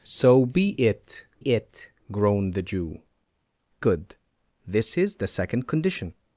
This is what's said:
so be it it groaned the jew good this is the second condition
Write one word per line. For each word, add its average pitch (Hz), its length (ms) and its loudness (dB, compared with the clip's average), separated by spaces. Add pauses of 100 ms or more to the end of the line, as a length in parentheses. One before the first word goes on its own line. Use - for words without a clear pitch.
so 131 420 4
be 180 260 0
it - 540 -2 (140)
it - 520 -4 (200)
groaned 101 440 0
the 95 80 -2
jew 90 380 -6 (800)
good 90 360 0 (520)
this 104 300 -2
is 202 200 -2
the 98 100 -4
second 117 400 -2
condition 160 480 -4 (220)